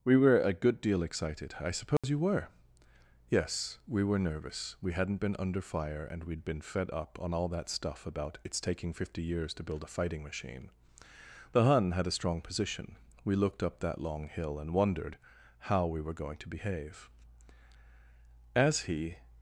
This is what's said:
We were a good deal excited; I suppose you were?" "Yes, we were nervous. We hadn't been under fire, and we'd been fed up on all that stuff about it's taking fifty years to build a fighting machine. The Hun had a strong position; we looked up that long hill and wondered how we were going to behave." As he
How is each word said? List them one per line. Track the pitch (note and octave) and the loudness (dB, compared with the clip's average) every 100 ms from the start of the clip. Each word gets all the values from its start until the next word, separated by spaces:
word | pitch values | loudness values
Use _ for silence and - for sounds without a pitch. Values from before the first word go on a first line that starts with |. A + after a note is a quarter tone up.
We | B2+ C3 | 8 8
were | C3+ A#2 | 10 8
a | G2 | 6
good | F2+ A#2+ A#2 | 4 4 4
deal | G#2+ F#2+ | 2 2
excited; | E2 - D#2 D2+ C#2+ - | 0 -2 -4 -6 -10 -6
I | D2+ | -4
suppose | - - D3 C3 | -4 -2 0 0
you | D3 | 0
were?" | F3+ F3+ - - - - - - - - - | 0 0 -4 -18 -20 -20 -20 -20 -20 -20 2
"Yes, | G#2+ D#2 - - - - | 2 2 -6 -8 -12 -2
we | G#2+ | 2
were | G2+ G2+ | 4 4
nervous. | F2+ D#2 C2 - - - | 2 -2 -8 -10 -12 -6
We | F#2+ | -4
hadn't | E2+ F#2 G2 | 0 0 0
been | G#2 G2+ | -2 -2
under | F#2 F#2 | -2 -2
fire, | - E2 D2+ D2+ | -4 -4 -4 -6
and | D2+ E2+ | -8 -8
we'd | E2 D#2+ | -6 -6
been | E2 D#2 | -4 -6
fed | - G2 F#2 | -4 -4 -2
up | D#2+ D#2 - | -4 -6 -6
on | F2 | -2
all | E2+ F2 | 0 0
that | E2+ - | -2 -6
stuff | - D#2+ C#2 - | -6 -6 -6 -8
about | D2+ D2 - | -6 -6 -8
it's | - - | -8 -4
taking | - F2 F2 | -4 -2 -4
fifty | - F#2 - | -4 -6 -4
years | E2 E2+ D#2+ | -2 -2 -2
to | - | -6
build | E2 D#2 | -6 -6
a | D#2+ | -6
fighting | - F2 D#2+ | -2 -2 -2
machine. | D2 - B1 B1+ - _ _ - - - - - - | -8 -10 -10 -12 -16 _ _ -20 -20 -20 -20 -20 0
The | B2 A#2+ | 4 6
Hun | C#3 F#2 | 6 4
had | F2 F2 | 2 -2
a | - | 0
strong | F2+ E2+ | -2 -2
position; | - F#2+ G2 - - - - - G#2+ | -4 -2 -2 -4 -12 -16 -20 -8 0
we | G2 | 2
looked | G2+ - | 2 2
up | F2 - | -4 -2
that | E2+ - | -4 -4
long | D#2+ D2+ D2+ | -4 -4 -6
hill | - D#2 D2 | -6 -4 -4
and | D2+ | 0
wondered | F2 G2+ E2+ D2+ E2 - - - - - | 4 4 2 -4 -10 -20 -20 -20 -18 0
how | G2 F2 | 2 2
we | D#2+ | -2
were | D#2 E2 | -6 -6
going | D2 D2+ | -6 -8
to | - | -10
behave." | E2+ G#2+ E2+ D2 - - - - - - - - - - - - - - - - A#2+ | -6 -4 -4 -8 -14 -20 -20 -20 -20 -20 -20 -20 -20 -20 -20 -20 -20 -20 -20 -2 4
As | C#3+ D3 | 4 4
he | - D#2 D#2+ F2+ - - | -2 -4 -4 -8 -18 -20